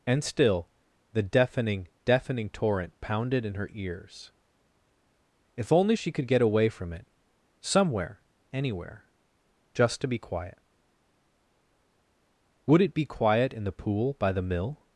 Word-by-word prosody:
And 130 +4 +2
still 90 -9 +2 0.4
the 110 -1 +1
deafening 105 -3 +1 0.2
deafening 125 -3 +1
torrent 95 -6 -2
pounded 120 +3 -1
in 100 -2 -6
her 100 -1 -6
ears. 95 -1 -11 1.3
If 120 +3 -2
only 195 +7 +6
she 180 -7 -1
could 150 -4 -3
get 125 -1 +4
away 110 0 +5
from 90 -6 -10
it 85 - -14 0.5
somewhere 160 - +1 0.3
anywhere 130 -10 -6 0.7
just 120 -1 +2
to 140 - -1
be 120 -3 -2
quiet. 90 -3 -9 2.1
Would 160 +7 +8
it 180 -6 +3
be 155 0 0
quiet 115 +1 +2
in 110 -2 -9
the 95 - -4
pool 110 +7 -2
by 100 -7 0
the 95 -1 -2
mill? 90 +11 -4
110 Hz, 135 wpm, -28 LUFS, 100-130 Hz, 2.1 s, Would